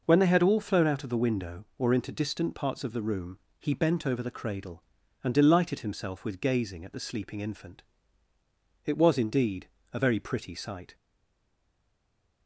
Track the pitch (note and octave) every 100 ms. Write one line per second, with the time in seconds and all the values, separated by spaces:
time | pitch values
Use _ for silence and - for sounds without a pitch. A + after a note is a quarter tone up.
0 | - F#3+ F#3 F3+ F3+ G#3+ - F#3 D#3 C#3
1 | B2+ A#2+ A#2+ G#2 F2 F2 - _ B2 B2
2 | A#2+ A2+ D3+ - E3 - C3+ - B2+ A#2
3 | G#2+ G2 F2+ F#2 _ _ - C#3 D#3+ E3+
4 | C#3+ A#2+ A#2+ - A#2 G2 F#2+ E2+ _ _
5 | _ _ B2+ B2+ D3 E3+ F3 - A2 G2
6 | G2 F#2 A2+ F#2 C3+ B2+ G#2+ F2+ F#2 B2+
7 | - A#2 G2 G#2+ G#2+ G2+ F2+ F2+ _ _
8 | _ _ _ _ _ _ _ _ - D3
9 | E3 C#3 A2 C3+ A#2 F#2 - _ _ A#2+
10 | C3 G#2+ - A#2 - F2 - F#2+ F2+ -
11 | _ _ _ _ _ _ _ _ _ _
12 | _ _ _ _